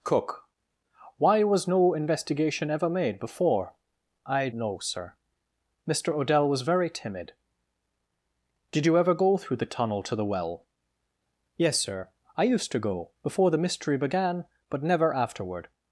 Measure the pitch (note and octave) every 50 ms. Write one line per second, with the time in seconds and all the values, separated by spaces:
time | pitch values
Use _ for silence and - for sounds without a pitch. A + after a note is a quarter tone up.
0 | _ - D3+ A#2 - - - - _ _ _ _ _ _ _ _ _ _ _ _
1 | - - _ _ D3 F3+ G#3+ G#3+ G#3 G#3 G3+ F#3 - F3+ F3+ F#3 F3+ F3+ D#3+ D#3
2 | D3+ D3+ D#3+ D3+ - - D3+ C#3+ D#3 D#3 - - D#3 D3+ D3+ D3+ F3+ E3+ E3+ F#3
3 | E3 A#2 G2+ G2 - - - - F3+ E3 B2 G2+ F2+ - - _ _ _ _ _
4 | _ _ _ _ _ - C3+ C#3 C3+ C3 A#2+ A#2 A#2 G#2+ G2 F2 - - - -
5 | F2+ E2+ _ _ _ _ _ _ _ _ _ _ _ _ _ _ _ - D3+ -
6 | - F3+ D3+ D3+ C3+ D3+ D3+ D3 D3 C#3+ C#3 B2+ B2 D3 F3 F3+ F3+ D#3+ - -
7 | - A2 G2 F2+ E2+ - - _ _ _ _ _ _ _ _ _ _ _ _ _
8 | _ _ _ _ _ _ _ _ _ _ _ _ _ _ - D3+ D3 E3 E3 F3
9 | F3 F3+ F3 - F#3+ F#3+ G3 F#3 - - C3 A2+ A#2 - - - A#2+ A2 G#2 G2+
10 | F#2+ - A#2+ G#2+ G#2+ G2+ G2+ F#2 E2+ E2 E2+ E2+ _ _ _ _ _ _ _ _
11 | _ _ _ _ _ _ _ _ _ _ _ - E3 D#3 - - - - G2 F#2+
12 | F#2 _ _ _ _ _ _ - F#3 B3 B3+ G#3+ - - - A#2+ G#2+ G#2+ F#2+ F2
13 | E2+ - _ _ - B2 - - F#3+ F3+ D#3 D#3 F3 F3 - - - D#3 C#3+ C3
14 | C#3+ C#3 D#3+ F#3 F#3+ F3+ F3 F3 E3+ _ _ _ _ _ - C#3 C#3+ E3 F3+ D#3+
15 | D#3+ D#3+ C#3 C3 A#2+ - - - G2+ F2+ F2+ F2 E2+ - _ _ _ _